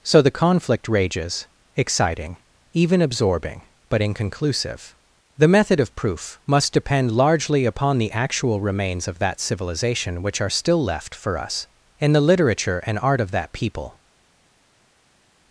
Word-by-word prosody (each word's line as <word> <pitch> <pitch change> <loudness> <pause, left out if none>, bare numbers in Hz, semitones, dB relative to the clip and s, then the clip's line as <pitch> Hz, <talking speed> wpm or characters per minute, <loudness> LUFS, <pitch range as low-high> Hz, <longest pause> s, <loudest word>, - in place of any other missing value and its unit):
So 160 -3 +7
the 140 - +4
conflict 165 -8 +1
rages, 90 -5 -1 0.3
exciting, 90 - -1 0.4
even 175 +1 +4
absorbing, 115 - -1 0.3
but 110 - 0
inconclusive. 105 +6 -3 0.4
The 155 +2 +7
method 200 0 +5
of 130 - 0
proof - - -6
must 145 -1 +3
depend 135 -3 +1
largely 140 +2 +3
upon 140 +3 0
the 110 -3 -1
actual 115 -2 -1
remains 95 -3 -3
of - - -8
that - - -2
civilization 90 0 -3
which 100 +1 -3
are 100 - -1
still 170 - +2
left 85 - -5
for - - -5
us - - -5 0.3
in 150 -1 +3
the 150 - +6
literature 145 - +3
and 110 -2 -3
art 135 +3 +1
of 100 -5 -4
that - - -4
people. - - -7
125 Hz, 145 wpm, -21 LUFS, 100-150 Hz, 0.4 s, So